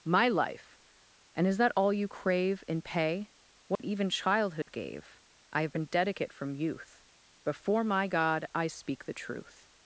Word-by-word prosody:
"My 185 +9 +6
life! - - -1 0.6
And 165 - +3
is 195 +1 +3
that 240 0 +6
all 200 +1 +5
you 205 0 0
crave 190 0 0
In 160 0 -2
pay? 170 +5 -1 0.4
What 195 - -2
even 200 -1 0
childhood 190 -4 +1
gave! - - -10 0.3
I - - +3
have 155 -1 -1
been 160 +2 -2
dedicate 180 +5 0
from 140 0 -6
youth. 160 +3 -6 0.4
Before 200 +9 +1
my 195 -3 +2
God 160 -3 +2
I 165 - +2
speak 150 -4 -6
the - - -6
truth!" - - -11
185 Hz, 165 wpm, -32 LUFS, 160-200 Hz, 0.6 s, My